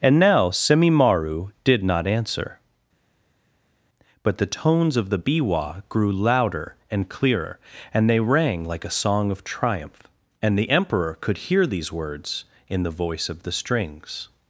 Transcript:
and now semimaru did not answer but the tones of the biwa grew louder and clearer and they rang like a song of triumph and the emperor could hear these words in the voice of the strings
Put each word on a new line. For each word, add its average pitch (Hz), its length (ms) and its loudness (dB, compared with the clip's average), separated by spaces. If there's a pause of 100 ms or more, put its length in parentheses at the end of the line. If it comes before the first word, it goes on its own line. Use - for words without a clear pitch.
and 139 160 6
now 165 320 4
semimaru 101 1000 2 (120)
did 120 200 2
not 87 240 0
answer - 520 -4 (1600)
but 98 140 0
the 98 160 -2
tones 160 460 2
of 98 100 -2
the 98 100 0
biwa 90 760 -2
grew 104 220 2
louder 104 640 -2 (140)
and 101 180 -2
clearer 92 520 -2 (340)
and 113 160 4
they 113 100 4
rang 113 460 0
like 85 180 -6
a - 60 -10
song 104 400 0
of 98 140 -6
triumph - 640 -6 (340)
and 104 160 2
the 104 140 0
emperor 98 480 0
could 101 180 -2
hear 185 300 0
these 87 240 -4
words 76 540 -8 (220)
in 92 160 -2
the 85 80 -2
voice 85 380 -4
of 80 140 -10
the 85 100 -8
strings - 760 -6 (220)